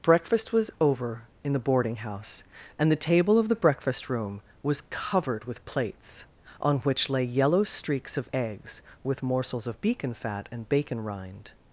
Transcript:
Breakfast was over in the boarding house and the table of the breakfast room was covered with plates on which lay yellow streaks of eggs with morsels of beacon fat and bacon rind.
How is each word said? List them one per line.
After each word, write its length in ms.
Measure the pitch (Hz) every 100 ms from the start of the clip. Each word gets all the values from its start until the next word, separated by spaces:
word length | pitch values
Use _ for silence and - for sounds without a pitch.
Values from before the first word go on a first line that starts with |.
Breakfast 480 | - 170 - 226 -
was 200 | 226 220 -
over 480 | 151 127 120 113 - _
in 100 | 143
the 60 | 139
boarding 380 | 120 127 120 113
house 460 | 110 101 107 - - - - -
and 120 | 156
the 40 |
table 420 | 156 156 175 175 220
of 120 | 220
the 60 |
breakfast 540 | 226 165 139 139 - -
room 320 | 120 104 101 - -
was 180 | 143 143
covered 640 | - - - 190 139 107
with 180 | - 117
plates 640 | - 143 113 - - - - _ - -
on 200 | 143 143
which 280 | 143 135 139
lay 160 | 135
yellow 400 | 127 123 139 180
streaks 540 | 208 - - 139 - -
of 100 | -
eggs 480 | 131 113 101 - - - -
with 200 | 135 131
morsels 440 | 127 127 127 120 117
of 140 | 110
beacon 320 | 208 247 131
fat 340 | 117 113 101 -
and 160 | 120 113
bacon 320 | 143 147 117
rind. 500 | 110 101 92 98 104 - _